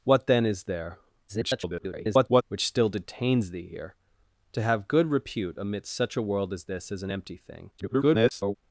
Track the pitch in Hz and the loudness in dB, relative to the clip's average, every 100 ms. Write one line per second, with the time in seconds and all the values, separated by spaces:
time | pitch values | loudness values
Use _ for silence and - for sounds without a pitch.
0 | 127 131 - 123 113 98 - 87 82 - | 4 2 4 2 2 -2 -4 -6 -6 -12
1 | _ _ _ 101 87 - 87 85 95 - | _ _ _ -6 -4 -4 -4 -6 -8 -6
2 | 107 104 123 123 - 104 - - 113 98 | 2 4 6 4 4 -4 -2 2 2 0
3 | - - 123 127 95 87 90 - 85 _ | -8 -4 2 2 0 -6 -10 -12 -12 _
4 | _ _ _ _ _ - 113 110 98 156 | _ _ _ _ _ -4 0 0 2 2
5 | 165 139 - 117 90 80 101 101 - - | 4 0 -2 -4 -4 -6 -6 -6 -8 -4
6 | 120 - 107 101 95 92 - 92 - 98 | -2 -2 0 0 -2 -6 -6 -10 -8 -8
7 | 95 98 - 85 - 82 90 _ 95 135 | -6 -6 -8 -16 -16 -18 -18 _ -2 2
8 | 139 160 120 - 101 101 _ | 4 4 2 2 -6 -6 _